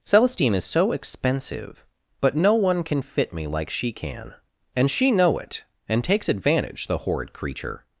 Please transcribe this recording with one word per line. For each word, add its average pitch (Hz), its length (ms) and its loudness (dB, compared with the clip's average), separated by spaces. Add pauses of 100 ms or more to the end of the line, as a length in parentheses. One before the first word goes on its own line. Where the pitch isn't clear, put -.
"Celestine 202 500 4
is 92 100 0
so 190 260 0
expensive, 131 920 -4 (340)
but 135 160 2
no 185 180 4
one 185 300 2
can 147 180 -2
fit - 320 -4
me - 140 -4
like 76 220 -4
she - 220 -4
can. 64 420 -10 (420)
And 131 140 2
she 262 220 2
know 180 260 4
it, - 260 -10 (240)
and 117 160 0
takes 208 260 0
advantage, 139 580 -2
the 85 120 0
horrid 73 340 -4
creature." 65 520 -8 (160)